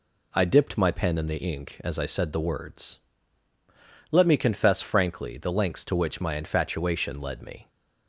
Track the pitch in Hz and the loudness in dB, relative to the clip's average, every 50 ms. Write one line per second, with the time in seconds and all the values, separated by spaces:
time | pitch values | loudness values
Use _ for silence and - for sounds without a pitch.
0 | _ _ _ _ _ _ - 92 92 87 - 143 139 - - - 95 90 85 - | _ _ _ _ _ _ 0 0 2 6 6 6 6 4 0 2 2 2 2 2
1 | - 90 85 82 80 78 78 76 69 87 76 69 71 - - - - 87 78 78 | 0 0 2 0 0 -2 -2 -2 -2 -4 -4 -6 -8 -12 -16 -8 -6 -6 -4 -2
2 | 73 76 - - 90 80 76 82 80 85 76 - - 76 - - - - - - | -2 -2 0 -2 -2 -2 -2 -2 -2 -2 -4 -4 -8 -12 -12 -10 -10 -10 -10 -14
3 | _ _ _ _ _ _ _ _ _ _ _ _ _ _ _ _ - - - - | _ _ _ _ _ _ _ _ _ _ _ _ _ _ _ _ -20 -20 -20 -20
4 | _ _ - 170 180 170 156 - - 120 101 - - 104 95 - - - - 101 | _ _ 4 4 6 6 4 4 2 0 0 4 4 4 4 4 -2 0 2 2
5 | 92 90 - - 71 62 58 71 - 90 87 101 101 90 78 - - - 92 87 | 2 2 -2 -6 -10 -10 -10 -4 -4 -2 0 0 0 0 -2 -6 -4 -2 0 0
6 | 85 78 - - 90 80 76 76 80 - - 90 80 - - - 82 87 85 - | 0 0 -2 -4 -4 -4 -4 -4 -4 -2 0 0 0 0 -4 -4 -2 -2 -2 -2
7 | - - 65 71 69 69 64 58 - - - - - _ _ _ _ _ _ _ | -4 -6 -6 -6 -6 -8 -8 -8 -10 -14 -14 -16 -18 _ _ _ _ _ _ _
8 | _ | _